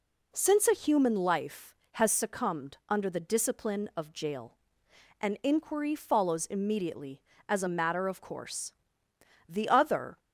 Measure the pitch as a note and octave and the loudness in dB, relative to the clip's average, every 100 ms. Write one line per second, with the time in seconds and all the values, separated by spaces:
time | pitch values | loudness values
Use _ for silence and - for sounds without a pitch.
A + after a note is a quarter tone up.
0 | _ _ _ - - G#4 A#4 G#4 - D4 | _ _ _ -2 4 4 4 2 2 4
1 | B3+ G#3 F3+ E3 C#3 - - _ _ - | 4 2 2 0 -2 -14 -20 _ _ 0
2 | A3 - A3+ - G3+ D#3+ C#3 - _ G#3 | 2 2 -2 -2 -2 -2 -8 -18 _ -2
3 | G3 F3 E3 A3+ - B3 A3 G3+ G#3 - | 0 -4 0 0 0 -2 -4 -4 -4 -8
4 | D#3 - D3+ C#3 A#2 _ _ _ _ - | -10 -6 -6 -6 -12 _ _ _ _ -20
5 | - _ G#3 G#3 C#4 D#4 - D4+ D4 D4+ | -20 _ -4 -2 0 0 0 -4 -4 -4
6 | - A#3 F#3 E3 - G3+ G3+ G#3+ E3+ A#2 | 0 2 2 -2 -4 -4 -2 -2 -4 -8
7 | C#3+ C3+ _ _ - G#3 F3+ F3 E3 F3 | -12 -14 _ _ -4 -2 0 0 0 0
8 | F#3+ F#3 - C#3 A#2+ - - _ _ _ | -4 -6 -10 -12 -10 -10 -12 _ _ _
9 | _ _ _ _ _ F3+ A3 B3+ D4+ E3 | _ _ _ _ _ -6 4 6 6 0
10 | B2+ F3 _ | -2 -14 _